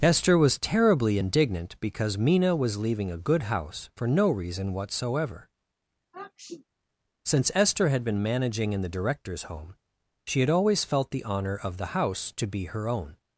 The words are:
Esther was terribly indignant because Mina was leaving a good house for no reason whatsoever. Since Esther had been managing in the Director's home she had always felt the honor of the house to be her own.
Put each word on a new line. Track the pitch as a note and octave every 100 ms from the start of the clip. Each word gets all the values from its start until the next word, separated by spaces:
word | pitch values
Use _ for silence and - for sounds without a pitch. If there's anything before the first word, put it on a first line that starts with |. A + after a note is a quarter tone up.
Esther | E3+ D#3+ -
was | F3 C#3+ -
terribly | - G#3+ A3+ D#3+ A2 G2+
indignant | F#2+ D3 C#3+ F2 E2+ -
because | A2 - G#2+ G2+
Mina | A#2+ F#3 F3+ E3+
was | B2 G2+
leaving | A2+ G#2+ F#2+
a | E2+
good | E2+ D#3+
house | G#2 G#2 D2+ - - -
for | A#2
no | D#3 G#3
reason | G#2+ F2 F2+ G2
whatsoever. | F#2 G2 - B2 C3+ D3 - - _ _ _ _ _ _ F4+ G4+ - - E4 _ _ _ _ _ _
Since | - C#3+ B2+
Esther | F#3 G3+ - F3
had | C3+
been | A#2 G2+
managing | G#2 B2 B2+ A2 G#2+
in | G2+
the | F2+
Director's | F#2 G2+ C#3+ - F2
home | - D#2+ D#2+ - _ _ _ _
she | - C#3
had | C3
always | E3+ G#3 G3+
felt | - C#3+ C3+
the | C3
honor | A2 G2 G2 G2+
of | G2 F#2
the | F2 F#3
house | C3 F#2 -
to | -
be | G#2+ G2
her | F2 G#2+ A2
own. | A#2+ D2+ - _